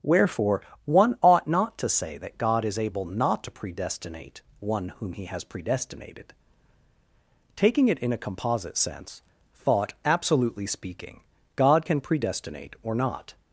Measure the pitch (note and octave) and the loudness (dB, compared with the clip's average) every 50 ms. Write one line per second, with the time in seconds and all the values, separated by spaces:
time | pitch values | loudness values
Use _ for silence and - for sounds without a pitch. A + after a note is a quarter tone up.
0 | - D3 E3 F#3 G#3 F#3+ - - G#2+ G2+ G2+ F#2+ - - - - _ D3 D3+ F#3 | 2 4 4 6 4 4 2 0 2 2 2 0 -2 -10 -20 -12 _ 4 6 6
1 | G#3 B3 - - - F3+ F3+ E3+ - D3+ D#3+ F3+ G3+ - _ - - A2 - - | 6 6 2 6 6 6 6 6 4 0 0 0 0 -2 _ -4 -2 -2 0 -2
2 | F2+ D#2+ D2+ D2 F2 F#2+ - - A#2 A2+ A2+ A2+ A2 G#2+ G2 A2 A2 G#2+ F#2 G2 | -2 -6 -8 -10 -12 -12 -6 -2 0 2 2 2 0 -2 -2 -2 -4 -4 -4 -6
3 | F#2+ E2+ F#2+ A2 B2+ E3 G#3+ G#3+ - - _ - - F#2 E2+ G2 F#2 E2 - - | -6 -4 -2 0 0 0 0 -2 -6 -14 _ -10 -10 -8 -6 -6 -6 -6 -6 -8
4 | - E2+ E2 E2 - - _ - _ _ - _ G#2 G#2 A2 G#2 F#2 F#2 - - | -10 -12 -10 -12 -14 -16 _ -20 _ _ -20 _ -4 -2 -2 -2 -2 -6 -8 -8
5 | A2 F#2 E2 G#2 F#2+ - F#2 F2+ - _ - F#2 E2 G2+ B2+ - - _ - - | -8 -8 -8 -8 -10 -8 -8 -10 -10 _ -12 -8 -2 -2 -2 -2 -2 _ -10 -12
6 | - - - - - - - _ _ _ _ _ _ _ _ _ _ _ _ _ | -12 -14 -16 -18 -20 -20 -20 _ _ _ _ _ _ _ _ _ _ _ _ _
7 | _ _ _ _ _ _ _ _ _ _ _ - G3 A3 B3 D4 C4+ A#3+ E3 - | _ _ _ _ _ _ _ _ _ _ _ 2 4 4 6 6 4 4 2 0
8 | - A#2+ B2 A2+ - - F#2 - - A#2+ A#2 A2 F#2 E2 - - - - D2 C#2+ | 0 -2 -2 -2 -4 -8 -6 -4 -2 0 0 0 -2 -6 -4 -4 -4 -4 -4 -10
9 | - - - - _ _ _ _ _ _ _ _ - C#3+ A#2+ G2+ G#2 - - _ | -14 -16 -18 -20 _ _ _ _ _ _ _ _ 2 2 2 2 2 -4 -8 _
10 | _ D3 E3 E3+ - - D#3+ C3+ B2 A#2 - G2+ G2+ F#2+ - - - F#2 F2+ - | _ 0 0 0 2 2 2 2 2 0 -2 -4 -6 -6 -6 -6 -8 -12 -10 -10
11 | F2+ - - - _ _ _ _ _ _ _ - C3 C3+ D3+ E3 D#3+ - D#3+ C#3+ | -14 -14 -16 -20 _ _ _ _ _ _ _ 4 6 6 6 4 4 0 -2 -2
12 | - - E3 D3 A#2 F#2+ F2 - - E2 D2+ C#2+ C#2+ - - - - A2+ A2+ A#2 | 0 -2 -2 0 0 -2 -4 -6 -8 -10 -12 -12 -14 -16 -18 -12 -8 -4 -2 0
13 | C3 B2 D#2+ D#2 - - - _ _ _ | -2 -2 -4 -6 -12 -18 -20 _ _ _